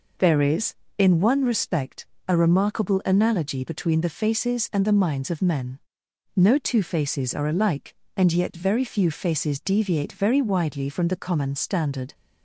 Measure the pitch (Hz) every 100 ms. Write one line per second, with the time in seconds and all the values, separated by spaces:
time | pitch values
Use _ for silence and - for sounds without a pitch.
0 | _ _ 180 151 143 160 - - - -
1 | 190 170 208 277 254 226 - 160 131 -
2 | - - - 170 165 180 208 - 202 190
3 | 196 190 220 208 147 135 127 160 170 160
4 | 160 - 214 220 240 247 - 196 196 208
5 | 175 139 135 165 180 147 127 131 _ _
6 | _ _ _ - 185 285 - 233 185 165
7 | 143 - 131 156 147 170 214 147 - _
8 | _ - 185 170 175 165 185 226 254 -
9 | 175 - 175 160 151 143 - 202 196 160
10 | 147 - 208 277 226 185 160 139 135 -
11 | 170 185 - 160 139 139 - 180 147 135
12 | 127 _ _ _